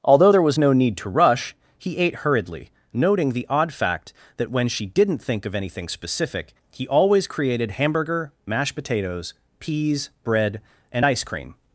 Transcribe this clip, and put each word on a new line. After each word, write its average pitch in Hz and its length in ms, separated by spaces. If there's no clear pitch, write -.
Although 143 280
there 196 120
was 151 180
no 143 140
need 127 260
to - 120
rush, 123 460
he 165 200
ate 175 180
hurriedly, 87 540
noting 160 380
the 120 180
odd 151 240
fact 87 400
that 120 120
when 123 180
she 110 180
didn't 180 340
think 110 260
of 98 80
anything 95 340
specific, - 680
he 131 160
always 190 400
created 120 440
hamburger, 156 600
mashed 123 300
potatoes, 95 580
peas, 151 500
bread 107 380
and 123 140
ice 139 200
cream. 69 320